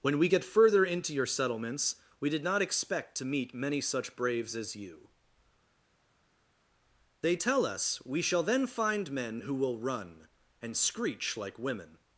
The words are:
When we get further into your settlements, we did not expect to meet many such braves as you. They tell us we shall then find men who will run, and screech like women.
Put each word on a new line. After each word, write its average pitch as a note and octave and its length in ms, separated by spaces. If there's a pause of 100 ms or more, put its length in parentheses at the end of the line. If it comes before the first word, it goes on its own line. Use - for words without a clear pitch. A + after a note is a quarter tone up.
When C#3+ 160
we E3+ 120
get E3+ 180
further G#3 400
into F3 280
your C3+ 120
settlements, A#2+ 720 (240)
we C#3+ 80
did D3 140
not F#3+ 180
expect - 560
to C3 80
meet C3 280
many C#3 280
such - 340
braves A#2+ 400
as A2 200
you. F#2+ 340 (2250)
They F3 140
tell A3+ 320
us - 400
we C#3+ 160
shall F3 220
then B3 220
find G#3+ 460
men A#2 300
who C#3 120
will C3 240
run, G#2 500 (340)
and A#2 140
screech - 600
like G2 240
women. F#2+ 380 (200)